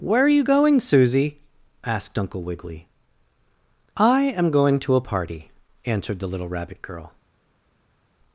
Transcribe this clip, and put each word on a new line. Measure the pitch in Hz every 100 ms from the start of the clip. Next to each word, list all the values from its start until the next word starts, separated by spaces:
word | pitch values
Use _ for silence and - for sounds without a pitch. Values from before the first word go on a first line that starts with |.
"Where | 147 233
are | 285 294
you |
going, | 277 277 302 277
Susie?" | - 139 123 131 147 - _ _ _ _
asked | - 107 - -
Uncle | 95 95
Wiggily. | 87 85 87 80 - _ _ _ _ _ _ _ _ _ _ -
"I | 220 262 277
am | 190 170
going | 143 143 139
to | -
a | 127
party," | 127 98 85 82 - _ _ _
answered | 123 107 - 95
the | 92
little | 90 87
rabbit | 87 85 -
girl. | - 87 82 _ _ _ _ _ _ _ _ _ _ _ _